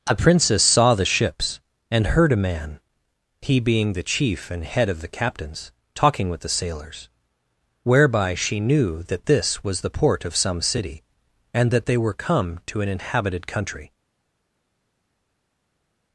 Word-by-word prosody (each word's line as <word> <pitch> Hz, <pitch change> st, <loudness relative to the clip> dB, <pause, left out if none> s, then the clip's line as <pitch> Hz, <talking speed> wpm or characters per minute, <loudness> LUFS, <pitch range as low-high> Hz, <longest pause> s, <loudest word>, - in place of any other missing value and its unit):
A 125 Hz, -, +3 dB
Princess 155 Hz, -, +5 dB
saw 120 Hz, +1 st, +7 dB
the 95 Hz, -4 st, -1 dB
ships -, -, 0 dB, 0.3 s
and 115 Hz, -2 st, +1 dB
heard 165 Hz, -2 st, +4 dB
a -, -, +4 dB
man, 85 Hz, -7 st, -4 dB, 0.6 s
he 135 Hz, -2 st, +1 dB
being 110 Hz, -3 st, 0 dB
the 90 Hz, -2 st, -6 dB
chief -, -, -2 dB
and 85 Hz, -2 st, -8 dB
head 120 Hz, +4 st, 0 dB
of 85 Hz, -4 st, -5 dB
the 85 Hz, -, -10 dB
captains, 75 Hz, -4 st, -7 dB, 0.2 s
talking 135 Hz, -9 st, +2 dB
with 85 Hz, -2 st, -7 dB
the -, -, -9 dB
sailors; 80 Hz, -6 st, -5 dB, 0.7 s
whereby 120 Hz, -8 st, +4 dB
she 105 Hz, +4 st, -2 dB
knew 105 Hz, -, 0 dB
that 90 Hz, -, -7 dB
this -, -, +1 dB
was 95 Hz, -2 st, -4 dB
the -, -, -4 dB
port -, -, 0 dB
of -, -, -8 dB
some 90 Hz, -3 st, +1 dB
city -, -, -2 dB, 0.5 s
and 120 Hz, 0 st, +2 dB
that 120 Hz, -3 st, +1 dB
they 125 Hz, 0 st, +1 dB
were 115 Hz, -3 st, -1 dB
come 85 Hz, -3 st, -2 dB
to 105 Hz, -, -6 dB
an 100 Hz, -, -3 dB
inhabited 95 Hz, -1 st, -4 dB
country. -, -, -7 dB
100 Hz, 155 wpm, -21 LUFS, 85-120 Hz, 0.7 s, saw